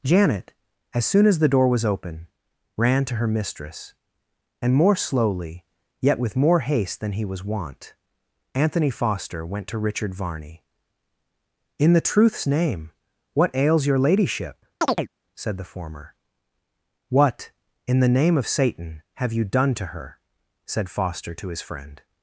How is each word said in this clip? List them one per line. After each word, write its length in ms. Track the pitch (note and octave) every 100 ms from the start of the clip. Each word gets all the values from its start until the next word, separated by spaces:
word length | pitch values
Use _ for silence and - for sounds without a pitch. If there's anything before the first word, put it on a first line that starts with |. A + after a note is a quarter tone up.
Janet, 500 | C3 F#3 G3 G2+ - _ _ _ _
as 100 | A#2+
soon 220 | - G3 G#3
as 100 | E3
the 120 | D#3
door 180 | C3 C3
was 180 | A#2+
open, 400 | A2 G2 F2 D#2+ E2 _ _ _ _
ran 300 | - A#2+ C3
to 100 | C3+
her 120 | A2+ A2+
mistress; 680 | A2 G2+ - D2+ - - _ _ _ _ _ _ _
and 140 | B2
more 220 | C3 F3+
slowly, 680 | F#3+ - C3 A2+ F#2 E2 F2 _ _ _ _
yet 180 | B2+ C#3
with 180 | A#2+
more 260 | B2+ D3 E3+
haste 400 | A#2+ C#3 F#2+ -
than 100 | G#2+
he 120 | G2
was 200 | G2+ F#2
wont, 500 | G2 G#2 D#2 C#2 - _ _ _ _ _ _
Anthony 340 | C3 D3+ E3+ D3
Foster 560 | - A#2 G2+ - E2
went 220 | E2 G2+ G2
to 100 | A2
Richard 380 | G#2+ - G#2
Varney. 480 | F#2 F2+ D#2+ D2+ D#2+ _ _ _ _ _ _ _ _ _ _ _ _
"In 160 | D3+
the 80 | E3+
Truth's 460 | - G#3 A3+ - C#3
name, 440 | D3 E3+ F2+ D#2 _ _ _ _
what 200 | C#3 B2
ails 300 | C3 D3 D#3+
your 140 | C#3 C3+
ladyship?" 680 | C3+ G3 D#3 - D#2+ - _ _ - A3+ B2 _ _
said 240 | - A#2 F#2+
the 120 | F#2
former. 440 | F#2 E2 D2+ C#2+ _ _ _ _ _ _ _ _ _ _
"What, 420 | B2+ C#3+ - - _ _ _
in 140 | - B2+
the 100 | B2+
name 260 | B2+ D#3+
of 120 | D#3+ -
Satan, 560 | - C3 - E2 D#2 _ -
have 140 | B2
you 140 | A2+
done 300 | G#2 B2+ C#3
to 100 | B2 F2+
her?" 260 | F2 C2 - _ _ _ _
said 240 | - - F#2+
Foster 460 | - F#2 E2+ -
to 140 | E2 F#2+
his 120 | E2+
friend. 400 | - D2 C#2+ C#2+ _ _